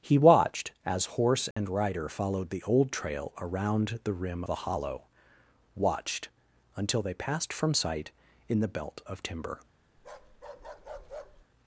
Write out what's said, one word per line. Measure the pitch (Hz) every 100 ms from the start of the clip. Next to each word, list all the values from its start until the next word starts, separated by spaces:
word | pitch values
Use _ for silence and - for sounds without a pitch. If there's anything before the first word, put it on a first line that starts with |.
He | - 143
watched, | 156 147 - - - _
as | - 92 -
horse | - 120 135 -
and | - 101
rider | 95 104 87 76
followed | - 98 95 87
the | 92
Old | - 123 135
Trail | - 82 71 71 -
around | 87 92 104 107 107 113
the | -
rim | 90 92 87
the | 87 82
Hollow; | - 82 71 65 - _ _ _ _ _ _
watched, | - 95 - - - - _ _ _ _
until | - 101 117
they | 98
passed | 90 - 156 -
from | - 156
sight | 151 85 80 78 _ _ _ -
in | 110
the | 107
belt | - 76 - -
of | 95
timber. | - 82 - - _ _ _ _ - - - - - - - - - - - 587 - - - _